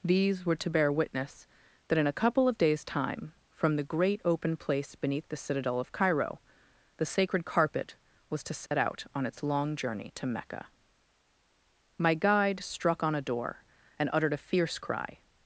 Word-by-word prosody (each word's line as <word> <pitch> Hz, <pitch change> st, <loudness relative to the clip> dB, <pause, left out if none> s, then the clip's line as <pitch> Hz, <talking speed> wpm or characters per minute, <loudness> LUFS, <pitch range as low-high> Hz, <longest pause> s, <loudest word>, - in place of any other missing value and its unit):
These 190 Hz, +1 st, +3 dB
were 165 Hz, -1 st, +3 dB
to 165 Hz, -, -3 dB
bear 155 Hz, -3 st, +4 dB
witness 145 Hz, -3 st, -2 dB, 0.4 s
that 160 Hz, -, +2 dB
in 155 Hz, -2 st, +4 dB
a 145 Hz, -, +1 dB
couple 235 Hz, -, +4 dB
of 250 Hz, -3 st, +2 dB
days' 155 Hz, -2 st, +3 dB
time, 145 Hz, +2 st, -4 dB, 0.2 s
from 155 Hz, -2 st, +1 dB
the 145 Hz, -, 0 dB
great 180 Hz, +8 st, +1 dB
open 165 Hz, -1 st, +1 dB
place 140 Hz, -2 st, -2 dB
beneath 140 Hz, +2 st, -2 dB
the 155 Hz, -, -5 dB
citadel 135 Hz, -3 st, -2 dB
of 125 Hz, -, -5 dB
Cairo, 185 Hz, -7 st, +1 dB, 0.6 s
the 160 Hz, -, 0 dB
Sacred 190 Hz, 0 st, +1 dB
Carpet 155 Hz, -4 st, +1 dB, 0.3 s
was -, -, -4 dB
to -, -, -6 dB
set -, -, -4 dB
out -, -, 0 dB
on 135 Hz, -2 st, -1 dB
its -, -, -7 dB
long 145 Hz, +1 st, 0 dB
journey 125 Hz, -8 st, -5 dB
to -, -, -7 dB
Mecca. 120 Hz, -4 st, -6 dB, 1.3 s
My 165 Hz, -1 st, +4 dB
guide 200 Hz, +1 st, +4 dB
struck 170 Hz, -2 st, 0 dB
on 155 Hz, -1 st, +2 dB
a 150 Hz, -, -1 dB
door 120 Hz, -3 st, -4 dB, 0.3 s
and 150 Hz, -1 st, +1 dB
uttered 155 Hz, -1 st, +3 dB
a -, -, -1 dB
fierce 175 Hz, +2 st, 0 dB
cry. -, -, -5 dB
155 Hz, 180 wpm, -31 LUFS, 145-180 Hz, 1.3 s, bear